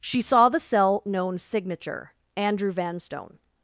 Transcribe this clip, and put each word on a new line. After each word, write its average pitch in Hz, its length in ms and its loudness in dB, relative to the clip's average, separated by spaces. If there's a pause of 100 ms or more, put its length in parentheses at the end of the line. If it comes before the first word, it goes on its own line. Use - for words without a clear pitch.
She - 180 -2
saw 240 300 6
the 302 120 2
cell 202 440 2
known 185 340 -2
signature: - 760 -6 (220)
"Andrew 202 360 0
Vanstone." 170 680 -8 (260)